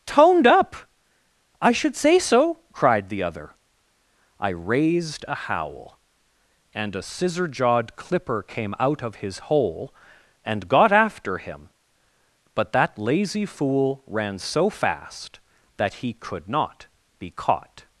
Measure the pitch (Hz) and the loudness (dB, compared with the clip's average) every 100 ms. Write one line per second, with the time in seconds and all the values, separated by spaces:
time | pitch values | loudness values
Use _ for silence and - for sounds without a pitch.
0 | - - 330 359 240 370 - - - _ | 2 6 8 8 8 6 2 -6 -20 _
1 | _ _ _ _ _ _ - 233 302 - | _ _ _ _ _ _ 2 2 -2 2
2 | 294 359 - 240 330 330 _ - 135 110 | 4 4 4 4 2 -2 _ 0 2 2
3 | 98 104 87 80 76 _ _ _ _ _ | -2 -4 -4 -6 -16 _ _ _ _ _
4 | _ _ _ _ 101 87 85 123 160 175 | _ _ _ _ -6 -4 -2 0 0 -2
5 | 160 - - 143 - 95 76 67 - _ | -4 -12 -10 -10 -4 -4 -6 -10 -18 _
6 | _ _ _ _ _ _ _ 104 104 95 | _ _ _ _ _ _ _ -8 -8 -8
7 | - - 180 170 180 127 123 120 113 - | -10 -6 -4 -4 -6 0 2 2 0 -12
8 | - 185 - 110 - - 104 101 131 151 | -6 -4 -2 -6 -6 -6 -6 -2 -2 -2
9 | 120 - 101 95 - 151 107 82 127 _ | -8 -8 -10 -10 -2 0 0 -4 -14 _
10 | - - _ _ 107 107 90 131 214 202 | -20 -20 _ _ -6 -6 2 4 6 4
11 | 220 - - 92 - 73 73 _ _ _ | 2 -2 -8 -8 -10 -16 -18 _ _ _
12 | _ _ _ _ _ - 107 127 147 - | _ _ _ _ _ -4 0 2 0 -2
13 | 107 160 202 214 202 - 139 135 135 135 | -2 -2 -2 -4 -8 -4 -2 0 0 -4
14 | - 107 104 98 - 151 196 - 104 73 | -6 -4 -4 -6 -4 0 -2 0 -2 -2
15 | - - - - _ _ _ - 101 - | -10 -16 -18 -20 _ _ _ -4 -4 -2
16 | 123 110 - 90 85 143 107 - - _ | -8 -8 -10 -10 -6 -4 -4 -8 -20 _
17 | _ _ 90 - - 92 - - _ _ | _ _ -14 -4 -2 -2 -4 -20 _ _